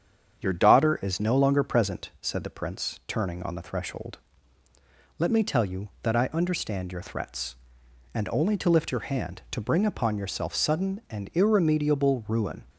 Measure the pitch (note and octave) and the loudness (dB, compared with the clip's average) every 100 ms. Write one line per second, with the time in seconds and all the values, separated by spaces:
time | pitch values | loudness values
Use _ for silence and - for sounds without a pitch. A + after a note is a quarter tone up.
0 | _ _ _ _ F#2+ F2 G#2+ B2+ D#3 - | _ _ _ _ -2 4 8 8 6 0
1 | G2 - G#2+ C3+ C#3 C#3+ C#3 A#2+ G2+ F#2+ | -4 -2 2 4 4 2 2 2 2 -4
2 | - - - - - - E2 F2+ - - | -10 -8 -6 -4 -6 -6 -6 -6 -10 -10
3 | - A2+ F#2+ F2 F2+ F2 - F2+ - - | -8 -4 -4 -4 -6 -6 -6 -6 -6 -10
4 | - - _ _ _ _ _ _ _ _ | -10 -12 _ _ _ _ _ _ _ _
5 | _ _ - A3+ G#3+ C3 G2 F#2 G#2 - | _ _ 2 2 2 2 2 -2 -8 -4
6 | A2+ A2+ B2+ D#3+ F3 F3+ - G2 F#2 F2 | 0 0 0 0 -2 -4 -4 -4 -4 -8
7 | - - - - - - - - - - | -8 -8 -8 -8 -12 -12 -20 -20 -20 -20
8 | - A#2 G#2 A2+ F3+ G#3 F3 E3+ - A#2+ | -8 -6 -2 0 0 0 2 2 2 -6
9 | - C3+ F2+ - - - G#2+ D#3 G#3+ - | -4 -4 -4 -8 -8 -6 0 2 0 0
10 | A2+ G#2 G2 - E2+ - - D#3 F#3+ G3 | -2 -2 -4 -4 -4 -2 -2 0 -2 -4
11 | _ G#2+ G2 E3 G#3 G#3 D#3+ D#3 D3 D3 | _ -8 -4 0 2 4 4 2 2 2
12 | C#3 C3 G2+ A2+ G2 F2 - | 2 0 0 0 0 -4 -12